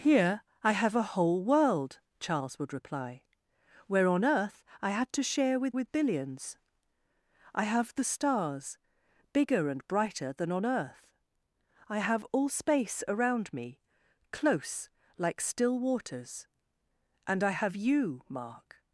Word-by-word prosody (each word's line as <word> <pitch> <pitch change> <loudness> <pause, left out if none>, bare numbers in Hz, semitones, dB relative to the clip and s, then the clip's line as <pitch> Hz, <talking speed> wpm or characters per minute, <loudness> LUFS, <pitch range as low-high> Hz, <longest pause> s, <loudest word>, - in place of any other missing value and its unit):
"Here 210 -9 +5 0.2
I 215 - +6
have 220 +1 +2
a 230 -2 +1
whole 175 0 +3
world," 255 - +3 0.2
Charles 145 -7 -3
would 145 -2 -7
reply, 130 -2 -8 0.6
"where 190 -1 +4
on 180 +5 +3
Earth 220 -8 +1 0.2
I 195 - 0
had 230 +6 -1
to 280 - +1
share 260 -1 +2
with 260 -1 -2
with 255 -2 -3
billions. 145 - -2 1.0
I 195 - 0
have 235 +2 +1
the 270 -3 0
stars, 180 - -1 0.5
bigger 270 - +3
and 135 -2 -6
brighter 190 -9 -1
than 170 +4 -3
on 185 +4 -1
Earth. 250 +1 -3 0.7
I 210 -1 -3
have 225 +1 +1
all 270 +3 +2
space 280 -6 0
around 235 0 0
me, 125 -1 -10 0.5
close, - - 0 0.3
like 170 -1 -2
still 245 +1 +1
waters. 225 - -4 0.8
And 190 +1 0
I 200 - +4
have 195 0 -1
you, 210 - +1
Mark." 120 -3 -12
205 Hz, 140 wpm, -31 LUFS, 155-250 Hz, 1.0 s, I